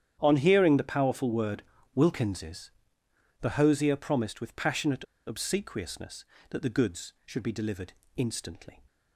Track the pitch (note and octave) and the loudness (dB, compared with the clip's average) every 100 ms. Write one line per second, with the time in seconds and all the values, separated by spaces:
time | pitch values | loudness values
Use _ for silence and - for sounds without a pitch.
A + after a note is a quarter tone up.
0 | _ _ D3+ D3 D#3+ G3 F3+ C#3 B2+ C#3+ | _ _ 4 6 6 6 8 4 2 0
1 | C3+ - B2+ A2+ G#2+ G#2 _ _ _ B2+ | 0 0 -2 0 -2 -4 _ _ _ 2
2 | E3 - G#2+ F#2+ D#2+ E2 - _ _ _ | 2 2 -4 -4 -10 -14 -18 _ _ _
3 | _ _ _ _ B2 C#3 D3+ C#3+ D3 C#3 | _ _ _ _ -6 2 2 4 0 -2
4 | - C#3 G#2+ - A2+ - D#3+ - D3+ C3 | -2 -2 -2 -6 -12 -4 -4 -2 -2 -4
5 | - _ - A2+ - G3 G3 A2 F2 - | -8 _ -12 -8 -4 -4 -4 -10 -10 -12
6 | - - - _ _ - B2 G#2+ A2 E2+ | -14 -16 -20 _ _ -6 -2 0 0 -2
7 | - _ - - A2 A2 G#2+ F#2+ F2+ _ | -16 _ -12 -6 -6 -4 -6 -6 -12 _
8 | _ - A#2+ - - E2 - - _ _ | _ -4 -4 -4 -12 -14 -20 -20 _ _
9 | _ | _